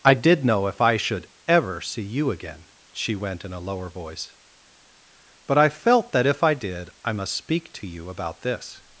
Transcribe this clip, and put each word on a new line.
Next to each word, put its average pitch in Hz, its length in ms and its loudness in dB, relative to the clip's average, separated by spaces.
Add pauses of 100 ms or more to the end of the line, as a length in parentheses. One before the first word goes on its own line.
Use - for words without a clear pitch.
"I 135 120 6
did 151 280 4
know 104 240 2
if 95 140 -2
I 117 160 6
should 95 320 -4 (180)
ever 120 320 2
see - 220 -8
you 117 300 -2
again," 82 340 -10 (260)
she - 240 -4
went 95 300 -6
in 92 80 -8
a 90 60 -10
lower 92 300 -6
voice, 82 440 -12 (1120)
"but 139 120 2
I 151 120 6
felt 233 420 2
that 123 140 2
if 139 180 2
I 160 100 4
did 90 360 -6 (160)
I 110 80 -2
must 98 220 -6
speak - 380 -6
to - 140 -12
you 85 220 -10
about 92 320 -8
this. - 400 -6 (180)